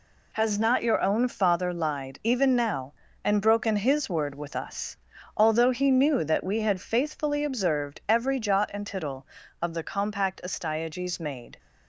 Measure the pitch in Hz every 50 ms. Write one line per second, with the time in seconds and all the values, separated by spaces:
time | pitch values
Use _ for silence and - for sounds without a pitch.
0 | _ _ _ _ _ _ _ - 220 220 208 202 220 226 247 - - 233 220 -
1 | 156 196 202 226 247 240 - - 196 175 175 170 180 180 175 175 165 156 147 139
2 | 135 135 139 - - 226 247 240 277 269 254 240 240 220 165 135 131 143 - _
3 | _ _ _ _ - 208 208 208 185 220 226 226 - 226 214 208 190 247 285 302
4 | - - 185 160 147 143 139 139 147 139 - 127 - - - - - - - _
5 | _ _ _ - - - _ - 214 226 220 226 240 254 247 - 277 277 262 254
6 | 269 302 302 208 156 143 160 - - 180 202 226 214 220 196 185 - - - 233
7 | 285 294 - - - 294 294 294 294 294 262 226 196 170 151 147 143 143 143 -
8 | _ - 220 233 233 269 269 262 214 208 196 196 208 - - 202 208 - - 190
9 | 170 147 135 131 - _ - - - - _ _ 165 170 160 165 160 - - 202
10 | 202 214 208 208 196 190 185 - - - - - 185 160 156 156 165 160 151 180
11 | 180 180 180 - 165 151 135 123 120 117 - - _ _ _ _ _